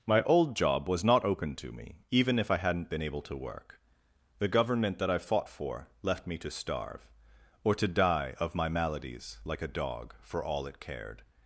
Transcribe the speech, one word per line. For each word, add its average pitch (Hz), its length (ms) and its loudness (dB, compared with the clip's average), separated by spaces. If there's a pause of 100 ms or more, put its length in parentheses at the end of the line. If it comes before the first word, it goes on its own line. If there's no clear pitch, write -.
My 110 160 6
old 160 320 4
job 73 340 2
was 90 140 2
not 117 240 6
open 82 320 0
to - 160 -10
me, 58 240 -14 (160)
even 123 280 4
if 104 120 0
I 92 60 4
hadn't 87 320 -2
been 78 120 -2
able 73 220 -4
to - 120 -8
work. 64 440 -12 (600)
The 104 80 0
government 117 520 2
that 95 100 0
I 90 80 2
fought - 320 0
for 65 380 -8 (160)
left 92 240 -2
me 85 100 -4
to 78 140 -8
starve, - 560 -6 (560)
or 107 120 2
to 107 120 0
die 85 520 2
of 82 140 -2
my 82 160 0
maladies 76 760 -4
like 78 180 -6
a 82 60 -6
dog, 65 540 -6
for 82 220 -6
all 71 240 -4
it 69 120 -14
cared. 53 440 -12 (220)